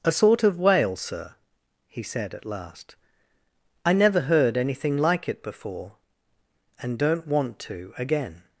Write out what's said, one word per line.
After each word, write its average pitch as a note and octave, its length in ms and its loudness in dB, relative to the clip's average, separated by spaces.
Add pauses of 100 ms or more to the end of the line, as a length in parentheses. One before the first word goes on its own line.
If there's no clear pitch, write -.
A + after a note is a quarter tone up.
"A E3 80 4
sort A3 340 4
of F#3 160 2
wail, E3+ 360 4
sir," E2+ 400 -10 (520)
he - 160 -10
said G#2+ 300 -8
at - 120 -14
last. F#2+ 500 -12 (880)
"I F3 80 2
never G3 300 4
heard C3 340 4
anything C#3 420 -2
like F3 300 0
it G#2 140 -6
before, G2 540 -10 (840)
and B2 160 -4
don't D#3+ 280 0
want C#3+ 340 -2
to F#2+ 360 -12
again." B2+ 460 -4 (180)